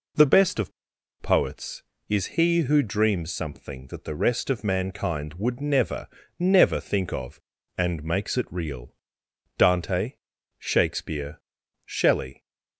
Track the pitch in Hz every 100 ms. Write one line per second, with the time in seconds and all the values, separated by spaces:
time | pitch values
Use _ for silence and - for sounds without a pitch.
0 | _ - 143 185 190 - 98 _ _ _
1 | _ _ - 90 67 - - - _ _
2 | _ 104 - - 170 170 131 147 117 104
3 | 110 95 80 - 80 71 - 65 67 80
4 | - 78 107 123 - 123 104 95 92 -
5 | 95 76 76 80 113 123 147 139 104 -
6 | - - _ _ 180 190 110 78 - 101
7 | 90 69 64 - _ _ _ - 87 82
8 | 78 92 - 123 - 90 80 65 60 _
9 | _ _ _ _ _ - 92 90 - 90
10 | 117 _ _ _ _ _ - 117 85 -
11 | - 76 71 78 _ _ _ _ - -
12 | 165 90 65 - _ _ _